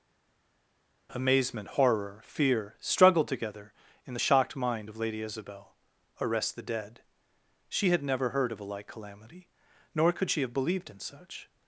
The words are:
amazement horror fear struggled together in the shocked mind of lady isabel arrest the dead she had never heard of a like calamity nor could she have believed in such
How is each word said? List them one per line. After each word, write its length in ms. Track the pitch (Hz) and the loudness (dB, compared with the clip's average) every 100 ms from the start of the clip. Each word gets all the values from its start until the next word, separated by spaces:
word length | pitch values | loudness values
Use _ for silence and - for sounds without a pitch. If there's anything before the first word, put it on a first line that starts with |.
| _ _ _ _ _ _ _ _ _ _ _ | _ _ _ _ _ _ _ _ _ _ _
amazement 560 | 127 131 135 123 113 98 | -2 4 4 2 -4 -4
horror 500 | - 131 110 101 104 | 4 4 4 -2 -10
fear 540 | - - 139 120 101 - | -12 0 2 2 -2 -10
struggled 480 | - - 185 170 131 | -6 8 8 8 0
together 460 | 131 110 104 104 _ - _ | -2 -4 -8 -16 _ -20 _
in 80 | - | -10
the 80 | 123 | -4
shocked 380 | - 135 127 143 | 4 4 4 -2
mind 340 | 123 113 104 | -4 -4 -8
of 80 | 110 | -4
lady 260 | 113 107 | -4 -4
isabel 520 | 110 110 107 101 - _ _ _ _ _ | -6 -8 -12 -16 -18 _ _ _ _ _
arrest 360 | 123 113 - - | 0 0 -2 -8
the 60 | |
dead 380 | 110 113 104 123 _ _ _ _ _ _ _ | -6 -6 -6 -16 _ _ _ _ _ _ _
she 220 | - 196 | -2 2
had 120 | 175 | 2
never 280 | 139 127 127 | 0 0 0
heard 200 | 135 123 | 0 -2
of 80 | 104 | -2
a 60 | |
like 240 | 101 101 104 | -6 -8 -8
calamity 580 | 117 104 101 110 180 - _ _ _ _ | -12 -12 -14 -18 -20 -20 _ _ _ _
nor 160 | 156 165 | 2 2
could 220 | 175 175 | 2 -2
she 100 | - | 0
have 140 | 127 | -2
believed 360 | 127 135 185 - | -2 -2 -2 -6
in 120 | 98 | -14
such 480 | - 139 175 - - _ | -14 -14 -16 -16 -16 _